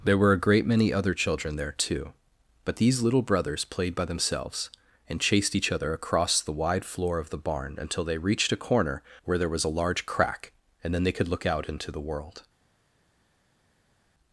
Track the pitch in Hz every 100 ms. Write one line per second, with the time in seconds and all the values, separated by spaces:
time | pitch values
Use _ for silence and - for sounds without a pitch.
0 | 107 98 101 95 - 104 - 113 107 98
1 | 95 87 - 78 80 73 71 - - 71
2 | - - _ _ _ _ - - 113 127
3 | 117 131 107 95 73 78 - - 87 85
4 | 85 85 - 71 - - - - _ _
5 | _ - - 101 - 98 - 82 76 80
6 | - 85 87 - - 76 80 92 - -
7 | 87 85 76 - 85 73 69 76 78 -
8 | 82 80 90 110 - 104 - 120 80 69
9 | _ - - 87 85 80 80 80 85 87
10 | - - 78 - - _ _ _ 85 87
11 | 90 - 85 87 92 80 71 76 - 78
12 | 76 73 76 - _ _ _ _ _ _
13 | _ _ _ _ _ _ _ _ _ _
14 | _ _ _